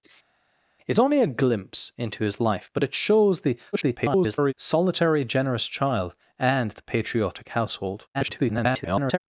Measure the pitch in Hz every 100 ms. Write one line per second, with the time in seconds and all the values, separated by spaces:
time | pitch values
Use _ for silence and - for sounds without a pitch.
0 | - - _ _ _ _ _ _ - 131
1 | 269 294 202 120 131 110 92 - - -
2 | 117 - 107 - 113 95 - - - -
3 | - 214 208 175 143 123 - 208 143 -
4 | 131 196 135 123 139 131 - 160 185 170
5 | 165 151 123 131 135 120 - - 139 117
6 | 90 - _ - 127 135 113 - - 120
7 | 104 117 98 - - 117 110 - 95 98
8 | - 135 135 - 120 113 113 131 - 95
9 | 135 180